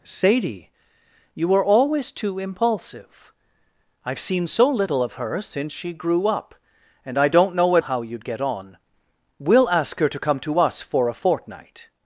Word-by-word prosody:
"Sadie, 185 - +1 0.6
you 170 +4 -1
are 195 - +3
always 265 +7 +2
too 200 -4 -4
impulsive. 195 +4 -4 0.7
I've - - -4
seen 180 -3 +3
so 245 - +6
little 195 - -1
of 120 - -6
her 125 - -6
since 150 -6 -2
she 175 +3 -5
grew 170 +3 -2
up, 215 -1 -3 0.5
and 130 +1 -7
I 145 +1 +4
don't 175 +4 +3
know 175 0 +2
at 170 - +4
how 130 -6 -4
you'd 115 -1 -11
get 115 - -7
on. 95 -10 -6 0.6
We'll 240 - +4
ask 170 -3 0
her 150 -2 +2
to 140 -1 -5
come 145 -2 -1
to 155 +4 -2
us - - +3
for 125 - -1
a 120 - -4
fortnight. - - -5
170 Hz, 175 wpm, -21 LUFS, 135-195 Hz, 0.7 s, so